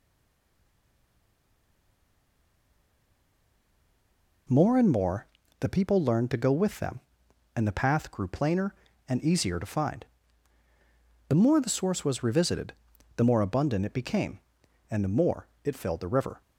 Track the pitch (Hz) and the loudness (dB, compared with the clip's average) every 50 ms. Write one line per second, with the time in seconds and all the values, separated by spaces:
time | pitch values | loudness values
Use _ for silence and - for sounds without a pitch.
0 | _ _ _ _ _ _ _ _ _ _ _ _ _ _ _ _ _ _ _ _ | _ _ _ _ _ _ _ _ _ _ _ _ _ _ _ _ _ _ _ _
1 | _ _ _ _ _ _ _ _ _ _ _ _ _ _ _ _ _ _ _ _ | _ _ _ _ _ _ _ _ _ _ _ _ _ _ _ _ _ _ _ _
2 | _ _ _ _ _ _ _ _ _ _ _ _ _ _ _ _ _ _ _ _ | _ _ _ _ _ _ _ _ _ _ _ _ _ _ _ _ _ _ _ _
3 | _ _ _ _ _ _ _ _ _ _ _ _ _ _ _ _ _ _ _ _ | _ _ _ _ _ _ _ _ _ _ _ _ _ _ _ _ _ _ _ _
4 | _ _ _ _ _ _ _ _ _ - 127 135 180 226 254 254 240 202 131 104 | _ _ _ _ _ _ _ _ _ 2 4 4 6 6 4 4 4 4 2 2
5 | 92 87 90 104 - _ _ _ _ _ _ _ - 107 - 180 196 - 202 190 | 0 0 -2 -4 -8 _ _ _ _ _ _ _ -6 -2 0 -2 0 2 2 2
6 | 160 120 113 117 123 123 - 120 123 131 139 156 208 208 - - - - - 123 | 2 2 2 0 0 -2 -2 0 0 0 2 2 0 -2 -2 -6 -8 -8 -8 -12
7 | _ _ _ _ _ _ _ _ _ _ _ 120 110 107 95 - - 131 147 156 | _ _ _ _ _ _ _ _ _ _ _ -2 -2 -2 -2 0 0 2 0 0
8 | - - - - 98 90 - - 143 151 170 185 190 202 - _ _ _ _ _ | -2 -6 -8 -8 -8 -6 -4 -4 -2 0 0 0 -2 -4 -8 _ _ _ _ _
9 | _ - 135 120 - 156 180 170 - 98 87 85 104 - - 156 151 131 - 110 | _ -4 -4 -2 0 0 0 0 0 -2 -4 -4 -8 -6 -4 -4 -4 -4 -6 -10
10 | - _ _ _ _ _ _ _ _ _ _ _ _ _ _ _ _ _ _ _ | -18 _ _ _ _ _ _ _ _ _ _ _ _ _ _ _ _ _ _ _
11 | _ _ _ _ _ _ 139 165 214 269 311 311 254 196 - - 190 185 180 - | _ _ _ _ _ _ 2 4 4 6 4 4 2 0 -4 -2 -2 -2 -2 -2
12 | - 147 127 - - 117 113 160 175 170 95 76 - - - _ _ _ _ _ | -2 -4 -4 0 -2 0 2 2 0 0 -2 -4 -6 -12 -16 _ _ _ _ _
13 | _ _ _ - 117 120 120 110 104 98 - 131 147 151 110 92 98 104 - 131 | _ _ _ 2 2 4 4 2 2 0 0 0 0 0 0 -2 -2 -4 -6 -8
14 | 123 - - 202 127 80 - - _ _ _ _ _ _ _ _ _ _ 113 104 | -6 -2 -2 -2 -2 -4 -8 -16 _ _ _ _ _ _ _ _ _ _ -4 -2
15 | 98 95 98 131 175 151 - - - _ _ _ _ 143 139 - - 95 80 - | -2 0 2 2 2 2 0 -4 -8 _ _ _ _ -8 -6 -4 -4 -4 -4 -4
16 | 92 87 110 135 - - - - _ _ _ | -4 -2 -2 -2 -2 -2 -12 -14 _ _ _